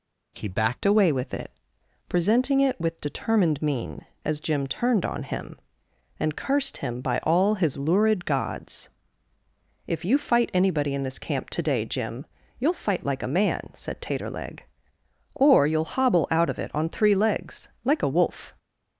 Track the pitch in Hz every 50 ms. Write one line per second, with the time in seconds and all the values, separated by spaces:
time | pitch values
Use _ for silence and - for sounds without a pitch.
0 | _ _ _ _ _ _ _ - - 101 92 117 107 113 - _ - 196 208 214
1 | 202 175 139 131 131 - - - - - _ _ _ _ _ _ _ _ _ _
2 | _ _ - 180 165 190 226 247 254 - 277 269 277 269 - _ 165 165 - _
3 | - 147 - - - - 226 220 185 165 151 143 151 151 143 120 95 82 73 -
4 | - _ _ _ _ - 151 147 - - 151 143 139 131 - - 233 247 247 196
5 | - - 67 - 135 - - - - - - - _ _ _ _ _ _ _ _
6 | _ _ _ _ 156 156 - - - - 269 285 - - - - - 123 120 123
7 | 131 135 120 - - 139 165 180 190 208 214 190 180 147 - 139 139 156 175 202
8 | 214 220 220 185 - - 147 131 107 - 92 - - - - - - - _ _
9 | _ _ _ _ _ _ _ _ _ _ _ _ _ _ _ _ _ - 208 -
10 | - 190 247 285 - - 247 240 240 - - 180 185 196 156 160 143 139 139 139
11 | 135 131 - - - - 147 135 - - - - 151 156 139 117 113 120 - 131
12 | 113 113 113 123 151 _ _ _ _ _ _ - 240 320 349 - - - 190 -
13 | - 135 135 131 - 120 143 180 214 185 104 - - - - - - - - -
14 | - - 143 127 107 110 101 85 69 - - - - _ _ _ _ _ _ _
15 | _ _ _ _ _ _ _ - 269 302 254 165 143 156 156 156 160 - - -
16 | 262 254 190 170 - - 165 160 170 156 - - 110 - - 147 160 160 - -
17 | 220 208 202 190 208 220 170 - - 147 - - - - _ _ _ 240 311 -
18 | - 139 139 170 175 - - - - - - _ _ _ _ _ _ _ _